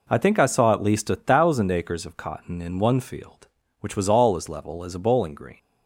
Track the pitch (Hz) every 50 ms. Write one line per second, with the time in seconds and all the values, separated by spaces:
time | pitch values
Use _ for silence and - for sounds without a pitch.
0 | _ _ 113 120 - 196 214 190 143 131 - - 120 113 104 - 98 104 107 104
1 | - - 95 - _ - 131 147 165 175 151 123 101 92 92 87 - - 87 82
2 | 82 - - - - 85 78 - _ - 87 87 85 87 90 92 104 117 131 131
3 | 123 - - - - - - _ - _ _ _ _ _ _ _ - 101 - 107
4 | 95 98 104 120 123 113 92 78 - - 80 73 71 71 80 85 87 90 87 90
5 | 90 113 123 127 98 78 73 71 69 65 - _ _ _ _ _ _